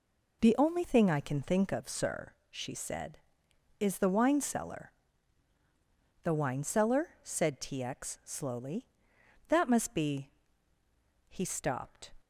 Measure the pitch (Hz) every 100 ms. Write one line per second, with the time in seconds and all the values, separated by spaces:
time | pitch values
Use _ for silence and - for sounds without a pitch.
0 | _ _ _ _ 226 - 302 349 349 247
1 | 202 147 - 143 - 180 196 120 - -
2 | 113 - - _ _ - - 180 - -
3 | 160 156 _ _ _ _ _ _ 208 -
4 | 190 196 254 285 - - - - - _
5 | _ _ _ _ _ _ _ _ _ _
6 | _ _ 175 151 139 131 147 220 214 262
7 | 339 - - - 160 135 - 135 123 139
8 | - - - - 139 120 131 190 _ _
9 | _ _ _ _ - 320 240 240 - -
10 | 151 139 139 _ _ _ _ _ _ _
11 | _ _ _ - 180 - 151 123 - _
12 | - -